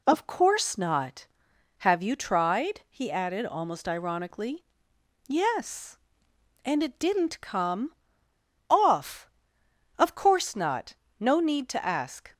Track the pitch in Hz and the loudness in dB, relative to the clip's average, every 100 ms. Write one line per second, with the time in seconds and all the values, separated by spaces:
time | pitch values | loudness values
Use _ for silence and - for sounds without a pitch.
0 | - 311 - - 359 427 - - 175 151 | 4 2 0 2 4 4 0 -4 0 0
1 | 131 - - _ _ _ _ _ 196 175 | -2 -12 -20 _ _ _ _ _ 2 2
2 | 190 269 - 175 165 196 339 427 _ _ | 0 -6 0 0 2 0 -2 -8 _ _
3 | 247 160 180 190 240 151 165 170 - 170 | -6 -4 -4 -4 -6 -6 -8 -6 -6 -4
4 | 175 170 175 - 226 311 _ _ _ _ | -4 -6 -8 -8 -8 -8 _ _ _ _
5 | _ _ - 294 427 440 - - - - | _ _ -4 0 0 -2 -6 -14 -16 -20
6 | _ _ _ _ _ _ - 294 311 - | _ _ _ _ _ _ -2 0 0 -2
7 | 339 415 330 - - 196 180 180 285 _ | -2 0 -2 -4 -6 -2 -2 -2 -6 _
8 | _ _ _ _ _ _ _ 403 392 170 | _ _ _ _ _ _ _ 4 6 2
9 | - - - _ _ _ _ _ _ - | -2 -18 -20 _ _ _ _ _ _ 0
10 | 339 - 392 370 - 208 160 127 - - | 0 4 4 4 0 -4 -2 -2 -6 -20
11 | _ _ 220 311 320 294 254 - 175 165 | _ _ 2 4 2 0 -4 -4 -2 -2
12 | 123 - - | -4 -12 -20